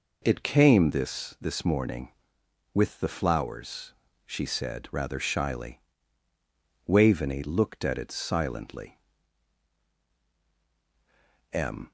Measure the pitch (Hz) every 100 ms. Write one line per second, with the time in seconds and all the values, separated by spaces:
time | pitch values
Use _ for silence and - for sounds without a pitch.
0 | _ _ - 107 - 143 147 110 78 69
1 | 64 - - - 80 - 92 71 62 60
2 | 64 _ _ _ _ _ _ 101 104 -
3 | - - 92 82 62 57 58 - - _
4 | _ _ _ - 69 - 65 58 - 73
5 | 69 67 - - 71 62 58 - _ _
6 | _ _ _ _ _ _ _ _ - 98
7 | 110 82 73 69 71 87 110 - 71 64
8 | 57 - - 85 73 57 50 - 52 _
9 | _ _ _ _ _ _ _ _ _ _
10 | _ _ _ _ _ _ _ _ _ _
11 | _ _ _ _ _ 85 67 53 -